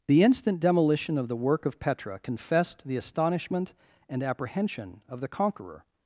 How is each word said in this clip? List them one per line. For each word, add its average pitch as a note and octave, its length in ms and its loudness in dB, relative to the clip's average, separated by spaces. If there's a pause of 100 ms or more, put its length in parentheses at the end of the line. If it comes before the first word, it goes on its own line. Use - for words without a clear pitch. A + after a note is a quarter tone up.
The D3+ 160 8
instant A3 360 4
demolition D#3+ 580 2
of B2+ 100 -2
the A#2+ 80 -4
work C3 300 0
of C#3 140 -2
Petra G#2+ 400 -4
confessed - 680 -2
the C3 120 -4
astonishment F3 760 -2 (360)
and C3 140 -4
apprehension B2 840 -6
of B2 140 -10
the C3+ 60 -6
conqueror. F#2 580 -4 (200)